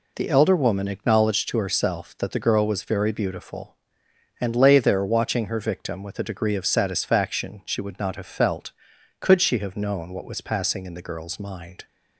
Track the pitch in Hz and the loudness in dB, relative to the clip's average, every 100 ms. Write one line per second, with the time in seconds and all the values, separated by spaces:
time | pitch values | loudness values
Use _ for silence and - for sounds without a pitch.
0 | _ - - 143 160 175 127 98 98 98 | _ -8 2 4 6 4 4 2 -2 -2
1 | - 110 110 104 - 117 98 - 98 87 | 2 4 4 0 -2 -2 -2 0 -2 -2
2 | - - 98 117 117 110 107 98 - 104 | -10 -8 -4 0 2 2 2 -2 -2 0
3 | 107 110 98 92 - 98 95 _ _ _ | 0 -2 -4 -6 -10 -12 -12 _ _ _
4 | _ _ _ _ 120 120 135 143 120 98 | _ _ _ _ -2 4 8 8 6 2
5 | 98 113 113 123 98 113 107 95 - 92 | 2 2 2 -2 -2 -4 -4 -6 -8 -8
6 | 101 - 101 95 107 101 - 117 95 92 | -8 -6 -6 -2 -2 0 0 0 0 -4
7 | - 110 95 - 95 98 - - 101 95 | 0 0 0 -4 -8 -12 -8 -6 -6 -4
8 | 98 92 90 - 110 82 - _ _ _ | -6 -6 -12 0 0 0 -10 _ _ _
9 | _ _ - 185 - 113 98 98 104 98 | _ _ 2 4 4 -2 -2 -4 -4 -4
10 | 85 92 - 110 - 104 95 101 92 87 | -6 -10 -10 -12 -4 -4 -2 -6 -8 -10
11 | 87 85 82 - 101 92 85 90 - _ | -8 -10 -10 -10 -10 -10 -14 -16 -20 _
12 | _ | _